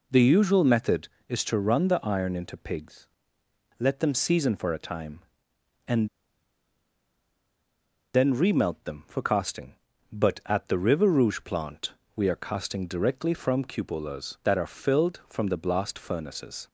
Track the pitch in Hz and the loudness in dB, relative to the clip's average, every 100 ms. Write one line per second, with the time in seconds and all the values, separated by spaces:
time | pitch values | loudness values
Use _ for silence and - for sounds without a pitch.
0 | _ 131 123 185 190 196 147 117 - 85 | _ 6 6 6 4 4 4 4 2 0
1 | - _ _ 123 - 110 101 127 185 180 | -2 _ _ -6 -2 0 2 2 2 0
2 | 107 98 92 90 87 - - 82 76 - | 0 -2 0 -4 -6 -10 -8 -8 -8 -20
3 | - _ _ _ _ _ _ _ 127 135 | -20 _ _ _ _ _ _ _ -2 2
4 | 156 135 - 170 139 104 90 80 - 82 | 0 0 2 2 2 0 -2 -4 -6 -8
5 | 78 78 _ _ _ _ _ _ - 117 | -8 -14 _ _ _ _ _ _ -2 0
6 | 107 _ _ _ _ _ _ _ _ _ | 0 _ _ _ _ _ _ _ _ _
7 | _ _ _ _ _ _ _ _ _ _ | _ _ _ _ _ _ _ _ _ _
8 | _ 123 139 123 196 160 95 82 - 76 | _ 2 2 2 2 4 0 -2 -10 -10
9 | - - - 104 92 - 65 - _ _ | -8 -8 -2 -2 -2 -8 -14 -20 _ _
10 | _ 107 104 - - 104 - 92 98 151 | _ 2 2 2 -2 -2 0 0 2 4
11 | 202 151 117 - - 85 76 73 - _ | 4 4 2 0 -6 -6 -6 -10 -12 _
12 | _ - 95 85 - 101 - 101 90 90 | _ -2 -2 -2 -4 -6 -6 -6 -6 0
13 | 107 - 165 170 - 131 131 - - 80 | -2 0 -4 -2 -2 -2 -4 -8 -6 -6
14 | 76 69 - - - 95 82 - - 139 | -6 -8 -12 -4 0 0 -2 -4 0 0
15 | 175 - _ - 101 87 90 87 98 - | 0 -4 _ -4 -2 -2 -2 -2 -4 -10
16 | - 87 76 - - - - | -8 -8 -6 -12 -12 -14 -14